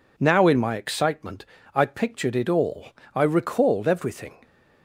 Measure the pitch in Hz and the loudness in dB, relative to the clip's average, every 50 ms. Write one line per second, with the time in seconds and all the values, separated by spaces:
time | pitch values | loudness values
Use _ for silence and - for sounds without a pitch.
0 | _ _ _ _ 135 151 170 196 190 170 147 127 113 113 113 104 - - - - | _ _ _ _ 2 4 4 6 6 4 4 4 0 -2 -4 -6 -8 -10 -4 -2
1 | 151 156 151 - - 90 98 101 - _ - _ _ - _ 139 143 - _ - | -2 -2 -2 -4 -12 -14 -14 -14 -18 _ -20 _ _ -6 _ 0 0 0 _ -6
2 | 226 226 - - - 127 117 123 120 170 175 170 131 87 - - - - _ _ | -6 -6 -4 -6 -6 -4 -2 -2 -2 0 0 0 0 -2 -4 -10 -16 -20 _ _
3 | - - _ 131 147 151 156 170 165 - - - 269 254 120 98 104 151 185 180 | -20 -10 _ 0 0 2 2 0 -2 -2 -2 0 2 2 0 0 0 -2 -2 -2
4 | - 123 - - - - - - - _ _ _ _ _ _ _ | -4 -8 -8 -10 -16 -18 -18 -20 -20 _ _ _ _ _ _ _